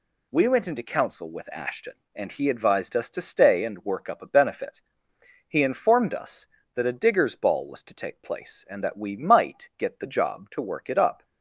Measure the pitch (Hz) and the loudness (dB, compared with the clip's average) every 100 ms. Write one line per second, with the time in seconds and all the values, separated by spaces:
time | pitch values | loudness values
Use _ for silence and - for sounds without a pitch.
0 | _ _ _ 139 226 254 185 131 - 156 | _ _ _ 2 2 2 0 -8 -4 -2
1 | 123 - 82 80 - 78 71 - - - | -2 -4 -10 -12 -12 -10 -8 -10 -14 -18
2 | _ - 98 - 143 120 107 98 92 120 | _ -10 -10 -2 -2 2 2 2 0 -4
3 | - - - - 147 90 92 101 101 92 | -4 -6 -6 4 6 6 -2 -6 -6 -6
4 | - 87 - 139 127 - - - _ _ | -6 -10 4 4 4 -2 -12 -14 _ _
5 | _ _ _ _ _ 156 135 127 - 240 | _ _ _ _ _ 0 0 0 4 4
6 | 214 - - - - _ _ - 123 123 | 4 -4 -8 -12 -14 _ _ -2 -2 2
7 | 226 190 131 - 101 73 69 67 - - | 2 4 0 2 2 2 -4 -14 -16 -10
8 | 85 - - - - - - 101 95 - | -12 -12 -8 -8 -8 -16 -12 -6 -6 -4
9 | 104 101 160 226 80 - - _ 101 _ | -8 -6 4 4 4 -8 -20 _ -6 _
10 | 135 127 78 53 101 - 104 76 - 151 | -4 0 -2 -4 -10 -8 -6 -8 -2 2
11 | 190 - _ _ | 2 0 _ _